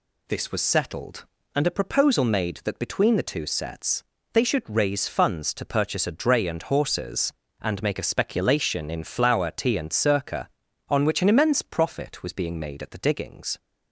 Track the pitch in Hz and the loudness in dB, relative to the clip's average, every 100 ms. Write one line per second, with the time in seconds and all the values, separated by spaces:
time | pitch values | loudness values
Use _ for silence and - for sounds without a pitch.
0 | _ _ _ 104 - - - 160 143 76 | _ _ _ -4 -2 -4 2 0 0 -8
1 | - - - _ _ 143 147 - 190 - | -8 -14 -18 _ _ 0 0 0 0 4
2 | 294 220 120 104 87 - - - 120 - | 4 4 2 2 0 -2 -6 -4 -6 2
3 | 226 214 - 87 76 - - - - - | 2 2 0 -4 -4 -4 -6 -6 -6 -6
4 | _ _ _ - - 269 - 107 101 98 | _ _ _ 0 2 -2 0 0 2 0
5 | - - 165 85 76 - 104 113 101 98 | -2 2 2 0 -6 -8 -2 -2 0 -2
6 | - 80 120 123 90 82 - 139 143 - | -4 -2 2 2 2 -4 0 0 0 -2
7 | 60 - - _ _ _ 110 101 107 95 | -4 -4 -6 _ _ _ -4 0 -2 -2
8 | 90 - 117 - 98 147 - 85 76 82 | -2 -2 -2 0 2 2 0 -4 -4 -6
9 | 80 - 120 110 85 - 127 98 78 - | -6 0 2 2 0 -2 0 0 -2 0
10 | 147 143 - 73 - _ _ _ _ 139 | 2 2 0 -8 -8 _ _ _ _ 2
11 | 147 156 185 226 311 285 - - 160 - | 2 4 4 6 4 2 -2 0 0 -2
12 | 64 - 90 - 85 85 76 71 - - | -12 -8 -8 -4 -4 -2 -4 -6 -10 -2
13 | 143 - - - - - _ _ _ | -2 0 -6 -10 -10 -10 _ _ _